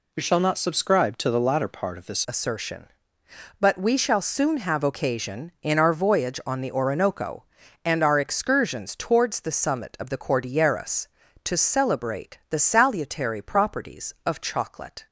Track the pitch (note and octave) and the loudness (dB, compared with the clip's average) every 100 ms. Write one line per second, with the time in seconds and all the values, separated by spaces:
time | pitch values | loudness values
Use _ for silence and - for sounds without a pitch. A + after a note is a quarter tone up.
0 | _ - - F3 F#3 - F3+ - - F#3+ | _ -8 0 2 2 0 0 -2 2 4
1 | A#2 A2 C3 A#2+ B2 D3 A2+ - F#2 F2+ | 4 0 0 2 2 0 -2 -6 -8 -8
2 | F2 G2 - - - A2 - F2 - _ | -8 -6 -4 -4 -4 -4 -8 -10 -16 _
3 | _ _ _ - - _ G3 F#3 G3 B3+ | _ _ _ -20 -20 _ 2 4 0 2
4 | - G#3+ - - C#4+ D#4 F3+ D3+ C#3+ - | 2 0 0 0 0 0 0 0 0 0
5 | C#3 A#2 - G2+ E3+ _ D3+ D3+ D#3+ D#3+ | -2 -2 -6 -8 -12 _ 0 4 4 4
6 | G3 G3 B2 C3 - C3 C3 C3 C3 C#3+ | 2 2 0 -6 -6 -4 -2 0 0 2
7 | G3 - F#2 - _ _ - _ E3+ E3 | 0 0 -8 -8 _ _ -20 _ -2 2
8 | D#3 D3 C#3 - - C#4 A#3 A#2+ F#2 - | 4 4 0 -4 0 2 2 -4 -8 -12
9 | - A#3 A#3+ - D#3+ - D#3 C3 G#2 - | 2 2 2 -2 -4 -2 -2 -2 -6 -10
10 | B2+ C3 - C3 B2 C#3 D#3 A#2 - - | -8 -8 0 0 0 2 2 2 -4 -6
11 | - _ _ _ - F3 - C4+ C4+ C#3+ | -8 _ _ _ -4 0 0 2 2 0
12 | A#2 G2+ - - _ D#3 - A3 C4+ G#3 | -2 -6 -10 -20 _ 0 4 4 4 2
13 | C#3 - B2 A2 - G3+ G#3 - - - | -6 -4 -4 -4 0 2 2 -2 -10 -12
14 | - - - D#3 - C3+ A2 - - - | -14 -6 -6 -4 -4 -4 -4 -10 -16 -16
15 | - | -18